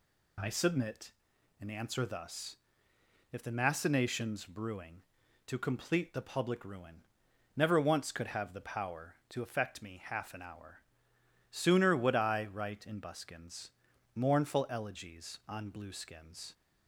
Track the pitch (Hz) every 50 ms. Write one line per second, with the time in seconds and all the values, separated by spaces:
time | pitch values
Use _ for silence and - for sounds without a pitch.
0 | _ _ _ _ _ _ _ - 101 107 - - - 175 175 139 117 110 117 -
1 | - - _ _ _ _ _ _ _ _ _ _ 98 104 107 104 113 110 - 131
2 | 123 104 104 87 85 85 - - - - - _ _ _ _ _ _ _ _ _
3 | _ _ _ _ _ _ - 120 - 123 117 120 123 135 147 - - 170 143 131
4 | 123 117 - - 120 110 107 101 - - 87 104 110 113 107 95 85 82 85 92
5 | _ _ _ _ _ _ _ _ _ - 131 127 - 143 127 - - - 165 175
6 | 170 - - 175 160 - - 135 123 117 120 - - 98 98 92 87 82 82 78
7 | _ _ _ _ _ _ _ _ _ _ _ 135 151 160 175 160 139 143 156 147
8 | - - - - 117 - - 113 101 90 90 98 - - - 107 101 90 85 80
9 | 82 87 - _ _ _ - 127 117 - - 139 127 - - - 107 98 92 90
10 | - - 120 107 98 - - 90 90 87 82 82 80 78 87 - _ _ _ _
11 | _ _ _ _ _ _ _ _ _ _ - - - 170 180 185 190 190 175 127
12 | 117 131 127 117 110 110 110 107 107 104 95 104 104 104 104 101 - - 107 101
13 | 90 87 85 - - - 87 82 85 85 - - - - _ _ _ _ _ _
14 | _ _ _ 113 123 135 143 147 147 147 - 143 135 - 123 113 107 104 95 -
15 | - 87 82 85 - - - - _ - 104 107 107 101 92 107 104 98 92 -
16 | - - 85 80 80 80 80 - - - - _ _ _ _ _ _